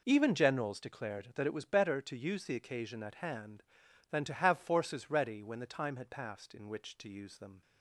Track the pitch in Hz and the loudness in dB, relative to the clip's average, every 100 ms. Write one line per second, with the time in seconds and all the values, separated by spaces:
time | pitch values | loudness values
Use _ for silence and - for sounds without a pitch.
0 | - 285 294 165 143 131 107 101 131 - | 6 6 6 6 6 4 0 -4 -10 -8
1 | 110 101 110 135 143 151 - 202 185 139 | -6 -6 -6 -2 -2 -2 2 4 4 2
2 | - 123 143 196 - 123 - 123 110 117 | -2 -6 -4 -4 -4 -6 -4 -6 -6 -6
3 | 104 - 170 120 107 107 _ _ _ _ | -10 -8 -6 -6 -10 -16 _ _ _ _
4 | _ 151 147 131 180 170 - 170 160 139 | _ -4 -2 4 4 4 4 2 2 -6
5 | - 151 127 107 104 117 123 - 147 131 | 0 2 2 -4 -8 -8 -8 -4 -4 -4
6 | 123 - 117 98 - - 104 107 - - | -10 -8 -8 -10 -16 -14 -8 -8 -8 -14
7 | 107 101 101 - 101 95 _ _ | -12 -10 -12 -14 -16 -16 _ _